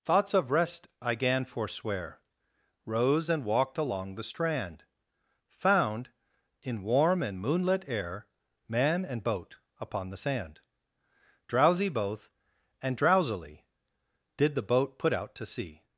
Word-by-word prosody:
Thoughts 200 Hz, +1 st, +3 dB
of 185 Hz, -10 st, +3 dB
rest 170 Hz, +3 st, +1 dB
I 120 Hz, -1 st, 0 dB
'gan 130 Hz, +2 st, +2 dB
forswear, 110 Hz, -6 st, -5 dB, 0.6 s
Rose 135 Hz, +9 st, +2 dB
and 160 Hz, -6 st, +1 dB
walked 130 Hz, +5 st, +1 dB
along 95 Hz, -11 st, -3 dB
the 115 Hz, -, -7 dB
strand, 120 Hz, -, -3 dB, 0.7 s
Found, 110 Hz, +4 st, +2 dB, 0.5 s
in 115 Hz, -5 st, -5 dB
warm 150 Hz, -, +4 dB
and 100 Hz, -, -3 dB
moonlit 180 Hz, -, +1 dB
air, 100 Hz, -4 st, -5 dB, 0.4 s
Man 145 Hz, +11 st, +2 dB
and 120 Hz, -, -6 dB
boat 105 Hz, -7 st, -4 dB, 0.2 s
upon 95 Hz, -1 st, -6 dB
the 95 Hz, -, -9 dB
sand, 100 Hz, -, -3 dB, 0.9 s
Drowsy 180 Hz, +5 st, +5 dB
both, 105 Hz, -, -4 dB, 0.5 s
and 130 Hz, -1 st, -2 dB
drowsily 110 Hz, -, +2 dB, 0.7 s
Did 145 Hz, +1 st, +3 dB
the 135 Hz, -, -1 dB
boat 130 Hz, +2 st, +1 dB
put -, -, +2 dB
out -, -, -4 dB
to -, -, -7 dB
sea. 80 Hz, 0 st, -6 dB
125 Hz, 130 wpm, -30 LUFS, 105-155 Hz, 0.9 s, Drowsy